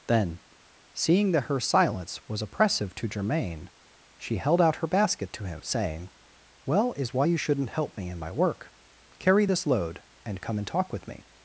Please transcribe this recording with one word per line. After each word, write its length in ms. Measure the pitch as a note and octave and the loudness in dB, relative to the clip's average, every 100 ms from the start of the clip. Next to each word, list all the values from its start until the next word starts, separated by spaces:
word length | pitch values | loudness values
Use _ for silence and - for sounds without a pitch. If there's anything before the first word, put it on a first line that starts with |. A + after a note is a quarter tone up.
| - | 2
Then, 320 | A#2 F#2 E2 _ - - - - | 2 2 -4 _ -20 -20 -20 -16
seeing 380 | - - F#3 G3+ | -4 2 4 4
that 140 | E3 | 2
her 140 | A#2+ C3+ | 2 -2
silence 600 | - F#3 D#3+ F#2+ F2 - - | 2 4 4 0 -8 -12 -8
was 140 | A2 | -6
oppressive 540 | G#2+ - G#3 - G2 | -6 2 2 2 -4
to 120 | - G#2 | -4 -6
Germain, 640 | G#2 G2+ D#3+ G2 D#2+ E2+ - - - _ - | -2 -2 -2 -2 -6 -12 -18 -20 -20 _ -18
she 200 | - G2+ | -4 -2
held 240 | C#3 F3 | 2 4
out 160 | E3 - | 4 2
her 100 | D#3+ | 0
basket 460 | F#3+ G#3+ - F#2+ | 2 2 0 -6
to 120 | - | -6
him, 160 | G2 D#2 | -8 -8
saying: 500 | - A#2+ F#2+ D#2 F2+ - - - _ _ - | -4 -2 -2 -4 -10 -16 -20 -20 _ _ 0
"Well, 280 | E3 B3 | 2 2
is 200 | - B2+ | -2 -2
why 120 | B2+ | 0
you 140 | D3+ E3+ | 2 2
shouldn't 340 | - C#3 C3 | 0 0 0
help 260 | - D3+ - | -2 -4 -4
me 120 | F2+ | -8
in 100 | F2 | -6
my 120 | D#2+ | -6
work? 420 | G2+ F3 - - - - - - - | 0 0 0 -14 -20 -20 -20 -20 -2
Carry 280 | - G3 G3+ | 2 4 4
this 200 | F#3 D3 | 0 2
load, 360 | A#2 E2 - - - - | 2 2 -6 -18 -14 -8
and 160 | G2 | -6
come 160 | - G#2+ | -4 -4
and 100 | G2+ | -2
talk 240 | - - | -2 -2
with 160 | - - | -6 -8
me. 160 | - - - | -16 -18 -20